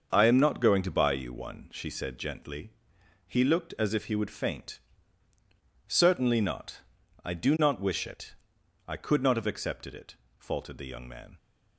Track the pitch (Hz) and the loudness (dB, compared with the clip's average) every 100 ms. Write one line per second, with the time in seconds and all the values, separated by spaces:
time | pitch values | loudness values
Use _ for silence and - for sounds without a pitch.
0 | _ 95 110 127 147 123 113 98 92 82 | _ 4 6 6 4 4 4 4 2 2
1 | 73 69 62 60 58 50 - - 76 - | 2 2 -4 -8 -10 -12 -14 -10 -8 -6
2 | 67 62 78 67 - 71 101 _ _ _ | -8 -6 -8 -8 -10 -10 -12 _ _ _
3 | _ _ _ 123 127 170 - - 107 107 | _ _ _ 0 2 2 -2 -2 0 0
4 | - 107 104 - 120 69 - - _ _ | -2 -2 -2 -4 -4 -4 -12 -18 _ _
5 | _ _ _ _ _ _ _ _ _ - | _ _ _ _ _ _ _ _ _ 4
6 | 175 175 127 117 98 - - - _ _ | 4 4 2 2 0 -2 -10 -18 _ _
7 | _ _ - 87 120 156 151 107 98 87 | _ _ -8 -2 0 4 2 2 -2 -2
8 | 104 - - - _ _ _ _ - 80 | -6 -12 -16 -18 _ _ _ _ -10 -10
9 | - 147 131 117 104 - - - 76 - | -2 2 2 2 0 -4 -6 -6 -10 -14
10 | - - _ _ - 73 - 65 65 60 | -16 -20 _ _ -6 -6 -6 -12 -10 -12
11 | 62 60 52 - _ _ _ | -12 -16 -18 -20 _ _ _